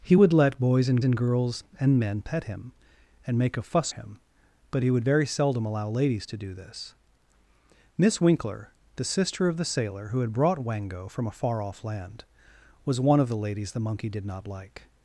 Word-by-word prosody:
He 180 - +6
would 190 -1 +9
let 140 -4 +5
boys 125 +1 +3
and 125 -2 +3
and 125 -2 +3
girls 120 0 -1 0.2
and 135 -1 +5
men 105 -2 -2
pet 160 +9 -5
him, 110 +3 -11 0.5
and 120 -2 0
make 125 0 0
a 120 - -4
fuss 170 +2 -1
him, 110 -4 -12 0.5
but 135 - 0
he 125 - +2
would 125 -2 +2
very 145 +3 +3
seldom 135 -4 0
allow 105 0 -4
ladies 120 -4 0
to 115 - -9
do 100 -2 -10
this. 95 - -13 1.0
Miss 205 +5 +4
Winkler, 115 - +1 0.2
the 130 - -5
sister 185 +3 0
of 170 -1 -2
the 175 - -1
sailor 105 -8 -3
who 130 +4 -2
had 115 -3 -2
brought 150 +2 +2
Wango 100 -5 -7
from 120 +1 -5
a - - -7
far 115 -2 -3
off 100 +1 -10
land, 105 0 -10 0.6
was 135 -3 -1
one 145 +2 +6
of 135 - +3
the 115 - -3
ladies 105 -2 -5
the 120 - -5
monkey 110 0 -4
did 105 -1 -8
not 95 0 -10
like. 95 -1 -14
120 Hz, 205 wpm, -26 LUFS, 105-135 Hz, 1.0 s, would